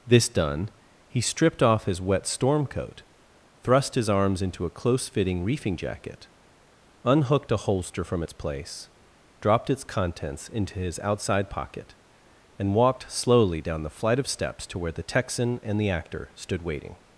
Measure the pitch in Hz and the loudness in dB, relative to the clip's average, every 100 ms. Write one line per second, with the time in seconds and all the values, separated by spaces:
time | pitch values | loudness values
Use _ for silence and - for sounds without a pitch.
0 | - 120 - - 76 71 104 - _ _ | 6 4 6 0 0 -2 -6 -10 _ _
1 | _ 123 - - 165 - 123 110 - 87 | _ -4 -2 2 0 4 4 4 0 -4
2 | 92 95 - - 127 151 139 - 60 - | 0 0 0 0 2 2 0 -4 -8 -12
3 | - _ _ _ _ _ - 131 - 135 | -20 _ _ _ _ _ 4 4 4 0
4 | 110 98 98 92 92 - 85 - 123 127 | 2 4 4 2 -2 -2 -6 -2 0 0
5 | - - 92 90 92 151 107 85 64 - | 0 0 0 0 -2 -2 -2 -2 -4 -6
6 | - - - _ _ _ _ _ _ _ | -12 -14 -20 _ _ _ _ _ _ _
7 | 117 147 127 139 - 107 - 98 87 - | 2 2 4 2 2 0 2 0 -2 -6
8 | 85 90 80 - 82 69 - - - _ | -4 -4 -4 -6 -6 -6 -10 -14 -16 _
9 | _ _ _ _ 107 113 - 131 - - | _ _ _ _ 2 2 2 -4 -2 -2
10 | 90 - 76 71 - 113 95 98 90 82 | -2 -4 -8 -10 -8 -4 -4 -4 -6 -4
11 | 104 104 - 101 98 - 67 - - - | -4 -2 0 0 -2 -6 -8 -12 -16 -20
12 | _ _ _ _ _ - 101 101 123 131 | _ _ _ _ _ -4 0 4 4 2
13 | - - - 120 101 80 80 80 78 - | -8 -4 4 6 6 0 -4 -4 -6 -4
14 | 110 127 131 - 73 - - 95 85 82 | 0 0 -2 -4 -6 -6 -10 -6 -6 -6
15 | - 127 - - 120 120 110 104 104 85 | -2 -2 -2 -2 -2 -2 -2 0 0 0
16 | - - - - - 90 82 71 - - | -4 -12 -12 -16 -6 -6 -4 -6 -8 -18
17 | _ | _